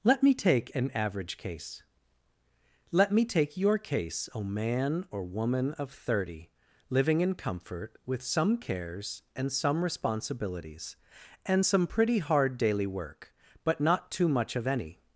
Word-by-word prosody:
Let 265 +4 +5
me 275 0 +9
take 170 - +2
an 130 0 0
average 100 -4 -3
case. 85 -4 -9 1.1
Let 195 +3 +5
me 225 +3 +5
take 155 -8 +1
your 205 +3 +4
case, 85 - -3
O 110 - -5
man 120 - -1
or 100 -2 -5
woman 120 +9 -1
of 145 -3 -7
thirty, 90 -11 -3 0.4
living 135 +5 +3
in 185 +2 +2
comfort, 90 - -7
with 130 -1 -3
some 170 - +2
cares, 95 - -6
and 135 +1 -2
some 145 +5 +1
responsibilities, 100 - -4 0.5
and 190 0 +3
some 190 -2 +4
pretty 225 +2 +3
hard 140 -6 +2
daily 105 -3 +2
work, 95 -6 -8 0.3
but 160 -2 +1
not 170 +4 +2
too 175 -2 +2
much 125 -5 0
of 125 0 -3
any! 115 -12 -3
130 Hz, 150 wpm, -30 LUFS, -, 1.1 s, me